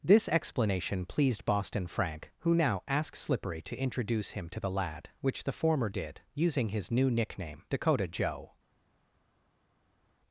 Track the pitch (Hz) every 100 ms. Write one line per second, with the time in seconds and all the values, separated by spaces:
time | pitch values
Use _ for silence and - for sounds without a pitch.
0 | 147 214 - 165 - - 107 95 - 95
1 | 90 - 139 110 - 101 98 104 87 -
2 | 87 78 - _ 165 170 143 98 - 143
3 | 151 - - 131 95 80 - 117 131 127
4 | 107 113 101 104 85 - 98 95 87 78
5 | - _ 139 - - - 160 151 110 98
6 | 78 - _ 143 165 143 110 107 92 117
7 | 131 117 110 - 82 76 - 139 170 131
8 | 90 - 90 71 71 _ _ _ _ _
9 | _ _ _ _ _ _ _ _ _ _
10 | _ _ _